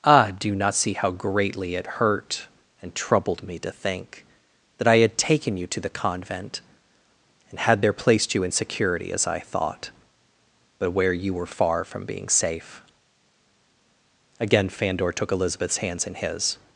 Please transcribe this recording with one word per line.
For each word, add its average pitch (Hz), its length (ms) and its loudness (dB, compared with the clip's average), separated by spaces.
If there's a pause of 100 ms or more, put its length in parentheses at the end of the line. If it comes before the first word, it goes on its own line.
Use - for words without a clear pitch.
Ah, 131 340 8
do 107 100 -4
you 101 80 0
not 101 180 2
see - 200 -2
how 95 180 0
greatly 95 640 -2
it 90 100 -4
hurt - 640 -2 (340)
and 87 140 -12
troubled - 480 0
me 90 160 -10
to - 100 -6
think - 580 -6 (520)
that 113 100 0
I 117 120 8
had 113 180 4
taken 135 400 0
you 90 100 -6
to - 140 -6
the 98 80 -6
convent, 90 720 -6 (880)
and - 80 -12
had 110 240 4
there 104 120 4
placed - 420 2
you 98 80 2
in 90 80 -2
security 90 600 -2
as 90 160 -2
I 85 120 -2
thought - 520 -6 (880)
but 92 120 0
where 92 220 2
you 95 200 -2
were 87 140 -4
far 85 360 0
from 98 220 -10
being 98 240 -8
safe?" - 540 -2 (1600)
Again 104 300 4
Fandor 92 420 -2
took - 200 -4
Elizabeth's 90 460 -2
hands 90 280 -6
in 95 80 -10
his. 85 460 -4 (160)